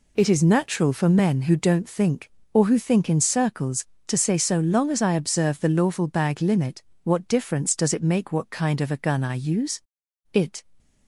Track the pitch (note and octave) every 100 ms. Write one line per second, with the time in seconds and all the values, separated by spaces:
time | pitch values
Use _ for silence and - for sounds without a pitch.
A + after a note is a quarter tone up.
0 | _ - G#3 E3 E3 A#3 - - D#3 C3
1 | F3 F#3 F#3+ C3+ C3+ E3+ F3+ E3+ G#3+ -
2 | G3 C#3 - - _ A3 G3+ B3 - A3+
3 | F3 D#3+ - B3 B3 - C3 C3 - -
4 | - G3+ - F3 - F3 D#3+ G#3+ D4 C#4
5 | G#3 E3 D3+ - D#3 D3 E3 D#3+ F#3 F#3
6 | E3+ E3 D3+ D3 E3+ G#3+ C3 - _ -
7 | - F3 - A#3+ - D3 C#3+ - D#3 E3
8 | D#3+ F#3 - D#3+ - - D#3 D3 C#3+ D3
9 | D#3 C#3 C3 B2+ C#3+ F3+ D4 - _ _
10 | _ _ _ G3+ D#3+ - _ - _ _